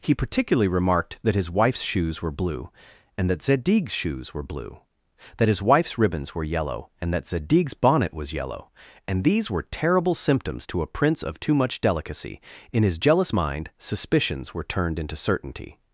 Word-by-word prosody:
He 150 - +2
particularly 220 - +1
remarked 90 -1 +1
that 110 -2 +2
his 95 -4 -1
wife's 110 +7 +3
shoes 80 -5 -1
were 80 - -3
blue 75 -4 -5 0.5
and 90 - 0
that 90 - -1
Zadig's 170 - +2
shoes 65 -7 -4
were 75 - -6
blue; 70 - -11 0.6
that 115 - +4
his 110 -2 +2
wife's 140 +11 +4
ribbons 90 - 0
were 80 - -4
yellow 80 -1 -4
and 85 0 -3
that 90 - -3
Zadig's 130 - +1
bonnet - - +4
was 75 -1 -8
yellow; 65 -4 -7 0.4
and 95 -1 -1
these 215 - +2
were - - -1
terrible 180 +2 +1
symptoms 135 - 0
to - - -3
a - - -3
prince 150 +2 +1
of - - -7
too 150 - +1
much 130 -3 +1
delicacy. - - -2 0.3
In 115 - +2
his 95 -6 +2
jealous 160 - +4
mind 80 -7 -2
suspicions 65 -2 +1
were - - -6
turned 85 -3 -2
into 75 -2 -6
certainty. - - -3
95 Hz, 180 wpm, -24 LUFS, -, 0.6 s, that